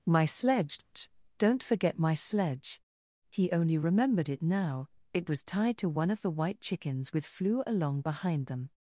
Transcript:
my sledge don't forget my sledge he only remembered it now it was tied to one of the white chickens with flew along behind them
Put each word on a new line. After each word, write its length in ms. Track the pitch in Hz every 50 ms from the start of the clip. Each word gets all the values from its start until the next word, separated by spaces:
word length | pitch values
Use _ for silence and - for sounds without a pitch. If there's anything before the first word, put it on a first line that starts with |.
| _
my 200 | 180 165 160 160
sledge 540 | 151 - - - 254 262 240 165 143 - - - _ _ - - - - - - - _
don't 240 | _ 214 214 247 254
forget 380 | - - 240 185 - 165 - -
my 140 | 160 160 160
sledge 680 | 156 - - - 208 190 156 131 135 - - - - _ _ _ _ _ _ _ _ _ _
he 220 | - - 185 175
only 260 | 175 170 170 160 160
remembered 520 | 156 156 165 180 208 254 269 240 180 151 143
it 120 | 139 -
now 460 | 165 165 190 196 190 156 135 131 135 - _ - _ _ -
it 160 | 180 175 -
was 140 | 151 131 -
tied 340 | - - 196 214 240 233 -
to 100 | - 175
one 200 | 151 156 160 180
of 120 | 214 -
the 80 | - 190
white 320 | 156 156 156 180 202 _
chickens 520 | - - 196 - - 147 135 131 131 - -
with 120 | 156 147
flew 380 | - - - 185 196 226 254 269
along 340 | - 226 190 160 143 139 143
behind 460 | 139 160 151 - - 180 165 147 131
them 240 | - 131 127 127 135 _ _ _ _